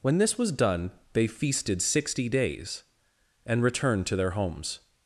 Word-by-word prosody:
When 135 +5 +3
this 215 +2 +4
was 240 -5 +1
done 95 - +1 0.2
they 115 0 +3
feasted 115 -4 -1
sixty 135 +2 +2
days 135 0 -2 0.6
and 115 +1 +1
returned 120 -6 +2
to 95 - 0
their 95 -1 0
homes. 85 -6 -4
115 Hz, 155 wpm, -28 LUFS, 95-135 Hz, 0.6 s, this